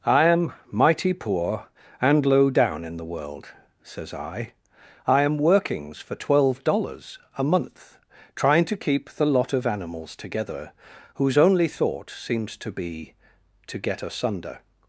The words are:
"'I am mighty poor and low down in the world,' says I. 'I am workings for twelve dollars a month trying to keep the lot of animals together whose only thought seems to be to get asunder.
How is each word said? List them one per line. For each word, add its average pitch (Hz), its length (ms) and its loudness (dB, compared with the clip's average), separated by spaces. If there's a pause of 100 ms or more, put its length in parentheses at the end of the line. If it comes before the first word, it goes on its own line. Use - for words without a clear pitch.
"'I 135 220 4
am 170 280 2 (180)
mighty 160 420 2
poor 98 540 -4 (340)
and 139 240 4
low 139 240 4
down 110 340 0
in 82 140 -10
the 82 80 -8
world,' 73 440 -10 (320)
says - 320 -12
I. 85 380 -8 (540)
'I 135 160 4
am 147 160 0
workings 135 640 0
for - 160 -10
twelve 139 480 2
dollars 151 540 -4 (180)
a 131 80 -2
month - 540 -2 (360)
trying 151 300 4
to 196 120 -2
keep 139 340 -2
the - 160 -2
lot 127 260 2
of 123 140 -2
animals 85 500 -6
together 80 560 -8 (440)
whose 135 200 2
only 170 320 6
thought 85 420 -2
seems - 460 -6
to - 160 -10
be 85 420 -8 (520)
to - 120 -10
get 98 240 -4
asunder. 90 580 -6 (280)